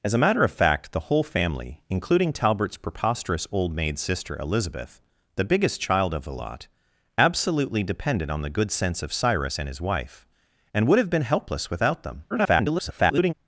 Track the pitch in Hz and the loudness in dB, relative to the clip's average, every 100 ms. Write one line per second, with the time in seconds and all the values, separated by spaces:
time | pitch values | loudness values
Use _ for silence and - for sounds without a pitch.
0 | 107 117 160 254 143 - 82 76 - - | 0 2 2 4 0 4 2 2 -2 -6
1 | - 151 147 90 87 67 62 73 _ 92 | 0 0 2 0 0 -2 -8 -14 _ -6
2 | - 180 175 - 110 104 107 - - - | 0 2 2 2 0 2 -2 -4 -10 -2
3 | 110 117 - 82 - 98 90 82 78 73 | -2 -2 -2 -4 -2 -2 0 0 -2 -2
4 | - 92 - - 73 110 90 69 60 - | -4 -4 -4 -8 -2 -2 -2 -8 -12 -16
5 | _ _ _ - 98 190 208 - - 95 | _ _ _ -4 0 2 2 -2 0 2
6 | 92 78 69 65 55 60 - _ _ _ | 2 -2 -6 -10 -10 -12 -18 _ _ _
7 | _ - 151 170 - 156 139 110 95 92 | _ 2 4 4 -2 0 0 -2 -2 -4
8 | 147 113 76 76 73 78 104 - 92 82 | -2 -2 -2 -4 -2 -2 -2 0 -2 -2
9 | 73 - 123 95 69 - 71 67 90 87 | -6 -2 0 0 -2 -4 -6 -6 -4 -4
10 | 65 - _ _ _ _ _ 104 113 214 | -6 -16 _ _ _ _ _ 0 4 4
11 | 196 165 117 147 - 69 - 87 117 160 | 4 -2 0 -2 -2 -8 -4 0 0 -2
12 | - 65 - 226 208 80 87 339 - - | -10 -12 -6 -2 4 4 4 -2 -4 2
13 | - 143 180 160 | 2 4 0 -2